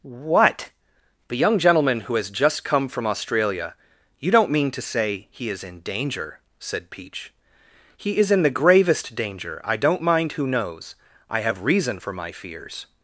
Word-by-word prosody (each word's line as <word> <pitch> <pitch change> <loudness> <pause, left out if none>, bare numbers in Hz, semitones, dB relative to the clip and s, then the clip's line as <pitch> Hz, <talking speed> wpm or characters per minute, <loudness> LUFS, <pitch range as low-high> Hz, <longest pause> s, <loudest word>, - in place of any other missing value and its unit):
"What! 135 +4 +2 0.6
the 120 - -5
young 210 - +3
gentleman 155 -9 +4
who 115 +3 -5
has 105 -4 -1
just 145 +10 +1
come 140 -2 +1
from 125 -2 -6
Australia? 105 -3 -2 0.4
You 175 +7 -2
don't 225 -8 +6
mean 145 -2 +1
to - - -8
say 105 -3 -3
he 120 -3 -7
is 100 -2 -6
in 90 -2 -14
danger?" 135 +9 -5 0.2
said - - -7
Peach. - - -12 0.6
"He 205 0 -5
is 210 -1 +3
in 195 -2 +5
the 150 - +4
gravest 170 -1 +4
danger. 100 -6 -6
I 115 0 -1
don't 175 +11 +1
mind 165 -2 +1
who 145 -2 -3
knows. 115 -11 -4 0.3
I - - -1
have - - -2
reason - - +1
for - - -9
my - - -8
fears." - - -12
130 Hz, 175 wpm, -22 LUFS, 110-160 Hz, 0.6 s, don't